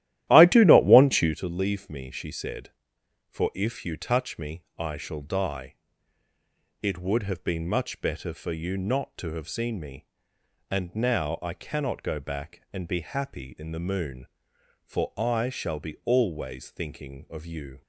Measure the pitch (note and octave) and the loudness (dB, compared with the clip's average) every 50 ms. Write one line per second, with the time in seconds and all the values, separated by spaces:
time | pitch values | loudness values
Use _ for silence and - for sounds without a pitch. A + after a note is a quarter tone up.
0 | _ _ _ _ _ _ A#2+ D3 F3 F3 - A#3 A3 E3+ C3+ - B1+ F2 A2 B2+ | _ _ _ _ _ _ 10 10 10 10 10 8 10 10 10 8 10 10 10 10
1 | C#3+ C3+ - - - D#2+ D#2 - - F2 E2+ F2+ F#2+ G2+ G2+ F#2+ - - D#2 C#2 | 10 8 4 2 0 0 0 -2 -4 -6 -2 -2 -2 -2 -2 -4 -6 -10 -10 -10
2 | C2 C2 B1+ - - D2+ C#2+ - - C#2 A#1+ A#1+ B1 - _ _ _ _ _ _ | -10 -10 -12 -10 -10 -10 -10 -8 -8 -8 -8 -10 -12 -16 _ _ _ _ _ _
3 | _ _ _ _ _ _ _ - F#2+ E2 - F#2 G2 A#2 - - - F2+ D#2+ - | _ _ _ _ _ _ _ -2 -2 -2 0 -2 -2 -2 -4 -6 -8 -8 -6 -6
4 | - - A#2+ B2+ - - - - D#2 D2 D#2+ E2 _ _ _ - E2+ D#2 D2+ D2 | -2 0 0 0 0 -4 -10 -8 -8 -8 -8 -10 _ _ _ -8 -6 -6 -6 -8
5 | - - E2 D2+ D2 D2 G2 G2 G2 D#2 C#2 C2+ C2 C2+ _ _ _ _ _ _ | -8 -8 -8 -8 -6 -4 -2 -2 -2 -2 -4 -8 -12 -14 _ _ _ _ _ _
6 | _ _ _ _ _ _ _ _ _ _ _ _ _ _ _ _ - G2+ F#2 F2+ | _ _ _ _ _ _ _ _ _ _ _ _ _ _ _ _ -4 -4 -4 -2
7 | F2+ F#2 G#2 A#2+ G#2+ F#2+ F#2+ - _ F2 E2+ E2 E2 E2+ G2+ B2+ - - - _ | -2 0 0 0 0 -2 -6 -4 _ -2 -2 -2 -2 0 -2 -2 -2 -4 -10 _
8 | - D#2+ D2+ - - F2 D#2+ - - F2 E2 D#2+ E2 F2 F#2+ G2 F#2 G2+ B2 C#3 | -4 -4 -4 -4 -8 -8 -8 -6 -6 -6 -6 -4 -4 -4 -4 -4 -2 -2 -2 -2
9 | C3+ _ _ - - E2 D#2+ E2 D#2 - - - A#2 A#2+ A#2 F#2 D#2 C#2+ C2+ C2+ | -4 _ _ -10 -8 -6 -6 -8 -8 -8 -8 -6 -6 -4 -6 -6 -8 -10 -12 -14
10 | _ _ _ _ _ _ _ _ _ _ _ _ _ _ G2 G2 F#2 F2 - A2 | _ _ _ _ _ _ _ _ _ _ _ _ _ _ -4 -4 -4 -4 -4 -2
11 | A#2 B2 A#2+ F#2 D2+ D2+ D#2+ - - F2 E2+ _ - - - D3+ D3 B2 E2+ - | 0 0 0 0 0 -2 -4 -4 -6 -8 -8 _ -10 -6 -6 -4 -2 -4 -6 -4
12 | - F2 D#2 D2+ D2 - C#2+ C#2+ C#2+ - - - _ _ - F#2+ F2+ E2+ A2 E2 | -4 -4 -4 -4 -4 -6 -6 -6 -8 -10 -16 -20 _ _ -8 -8 -4 -4 -4 -6
13 | D#2 - - C3+ C#3 - - - C2+ C2 - - D#2 D#2+ D#2+ E2 F2 F#2 G2 F#2+ | -4 -6 -6 -6 -6 -6 -10 -12 -12 -12 -12 -12 -8 -6 -6 -4 -4 -2 -2 -2
14 | E2 C#2 B1+ B1+ C2 _ _ _ _ _ _ _ _ _ _ _ _ _ - - | -4 -6 -8 -12 -16 _ _ _ _ _ _ _ _ _ _ _ _ _ -2 -2
15 | D#2+ - _ - A2 A#2+ A#2 A2+ A#2 B2+ - - - F2+ D#2 D2+ D#2 E2 - - | -2 -2 _ -4 -2 -2 0 0 -2 -4 -6 -6 -6 -6 -6 -4 -6 -8 -10 -8
16 | _ A#2+ B2 C3 A#2+ F#2 D#2+ D2+ C#2 C2 C2 C2 - - _ - E2+ D2+ C#2+ - | _ 0 2 2 2 2 -2 -6 -8 -8 -8 -12 -14 -16 _ -8 -8 -8 -8 -12
17 | C#2+ C2+ C#2 C2+ D#2 _ E2 D#2 D#2+ E2+ E2 D#2 C#2+ C2+ C2 C2 _ | -14 -12 -12 -14 -14 _ -12 -12 -10 -8 -8 -8 -8 -10 -14 -16 _